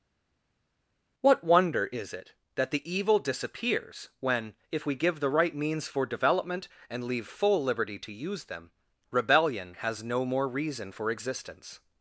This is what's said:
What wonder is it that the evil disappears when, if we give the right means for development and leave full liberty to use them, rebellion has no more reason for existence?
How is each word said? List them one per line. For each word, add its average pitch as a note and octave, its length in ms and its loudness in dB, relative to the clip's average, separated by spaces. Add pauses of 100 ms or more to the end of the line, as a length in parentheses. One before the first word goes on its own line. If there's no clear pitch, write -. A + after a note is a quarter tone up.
(1200)
What C4 240 6
wonder E3 420 6
is A2 260 -6
it - 220 -12 (220)
that C3 140 0
the D3 180 -2
evil G3 300 2
disappears C3+ 880 -4 (100)
when, A#2 340 -2 (180)
if D#3 140 -4
we C#3+ 100 0
give D#3+ 240 0
the C#3 120 0
right D#3+ 240 4
means D3+ 320 -2
for C3+ 180 -2
development F3 640 0 (200)
and B2 140 -6
leave A#2+ 240 -4
full G3+ 360 2
liberty A2 360 -2
to - 140 -12
use D#3 320 -8
them, E2+ 260 -12 (400)
rebellion A#2+ 680 2
has A2 240 -4
no B2 220 0
more C3 220 0
reason B2+ 440 -6
for A2 200 -4
existence? - 680 -8 (200)